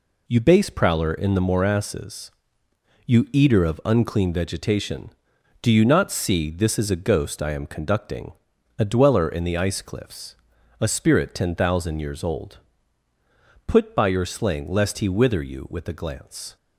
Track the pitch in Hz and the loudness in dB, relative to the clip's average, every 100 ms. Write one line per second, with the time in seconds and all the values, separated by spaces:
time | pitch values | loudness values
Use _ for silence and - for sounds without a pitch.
0 | _ _ _ 117 117 185 196 - 98 82 | _ _ _ 2 6 4 4 0 0 2
1 | 80 78 98 95 92 92 98 104 - - | 0 -2 0 0 2 2 2 0 -4 -10
2 | - - - _ _ _ _ _ _ _ | -12 -16 -18 _ _ _ _ _ _ _
3 | - 117 - 139 143 107 82 80 - 117 | 2 2 4 2 4 4 2 -2 0 0
4 | 113 107 90 85 85 80 - 104 - 78 | 2 0 0 -2 -4 -6 -2 -2 -4 -10
5 | - _ _ _ _ _ 123 110 110 160 | -12 _ _ _ _ _ 2 6 6 4
6 | 196 - - 90 78 82 110 - 98 87 | 2 -4 -2 -2 -2 -2 -2 0 -2 -2
7 | 95 92 71 - 76 73 73 - 78 104 | 0 0 0 -6 -6 -6 -8 -10 -4 -4
8 | - 60 - - _ _ _ - 104 117 | -4 -12 -12 -18 _ _ _ -6 0 4
9 | 139 113 80 85 87 85 95 - - - | 4 4 0 -2 -4 -2 -2 -4 -12 -16
10 | - - - _ _ _ _ _ 113 - | -16 -18 -18 _ _ _ _ _ -4 0
11 | 165 120 69 - 90 85 90 90 82 78 | 2 2 0 -4 -4 0 0 0 -2 -6
12 | 73 71 87 71 104 - _ _ _ _ | -6 -6 -4 -6 -10 -20 _ _ _ _
13 | _ _ _ _ _ _ - 226 226 - | _ _ _ _ _ _ 2 2 2 0
14 | 101 92 90 - 110 76 76 95 104 - | 0 0 -2 -4 -4 -4 -2 -2 -2 -2
15 | 101 92 127 95 67 65 - 87 85 82 | -4 0 0 0 -6 -10 -10 -10 -10 -10
16 | 82 67 - - - _ _ | -10 -10 -16 -16 -16 _ _